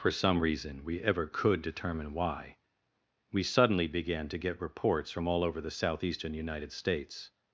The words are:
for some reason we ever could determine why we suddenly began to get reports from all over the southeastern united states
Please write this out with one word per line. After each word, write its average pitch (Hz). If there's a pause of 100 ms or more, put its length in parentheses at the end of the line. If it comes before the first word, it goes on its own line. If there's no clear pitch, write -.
for -
some 87
reason 73
we 82
ever 87
could 95
determine 78
why 82 (760)
we 98
suddenly 101
began 80
to 87
get 87
reports 82
from 85
all 87
over 80
the 78
southeastern 82
united 78
states - (220)